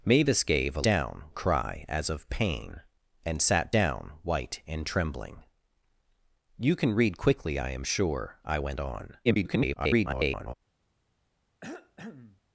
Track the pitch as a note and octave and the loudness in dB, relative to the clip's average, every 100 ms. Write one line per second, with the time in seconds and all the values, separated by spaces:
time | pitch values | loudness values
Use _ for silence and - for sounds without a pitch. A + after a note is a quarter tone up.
0 | - C3 C#3+ - - D2+ C2+ C#2 C#2 F#2+ | 6 6 6 2 2 2 2 2 2 4
1 | A#1+ G1+ - - F#2 D2 A1+ G1+ - D2+ | 0 -6 -12 -4 2 2 0 -8 -6 -4
2 | D2+ D#2 - - G#2+ A#1+ G#1+ - _ _ | -2 -6 -6 -2 0 -2 -8 -14 _ _
3 | _ _ E2+ D#2+ - F#2 - A2+ F2+ A1 | _ _ -6 -2 2 2 2 2 2 0
4 | G1+ - E2+ D#2 B1 - - D#2+ D2+ F#2+ | -10 -10 -2 -2 -4 -12 -8 -6 -2 0
5 | D#2+ C2+ G#1 C#2 - _ _ _ _ _ | -2 -4 -10 -14 -20 _ _ _ _ _
6 | _ _ _ _ _ - A#2+ F3 C#3 G#2 | _ _ _ _ _ 0 0 2 2 4
7 | A#2 E2+ C#3 C#3 E2 C#2 B1+ C2 C#2 - | 2 4 2 2 0 -2 -2 -4 -4 0
8 | F#2 C2+ G#1 - - D2+ C#2 C#2 C2+ A1 | 0 0 -6 -12 -4 -2 -2 -4 -6 -6
9 | - - - G#2 F2+ - C2 - - A#2 | -12 -2 0 2 0 0 0 0 2 2
10 | E2 C2+ D2 G1+ A#1 - _ _ _ _ | 2 0 0 -2 -8 -14 _ _ _ _
11 | _ _ _ _ _ _ - E4 _ - | _ _ _ _ _ _ -16 -16 _ -18
12 | G#3 C#3+ A#2 G2 _ | -16 -16 -20 _ _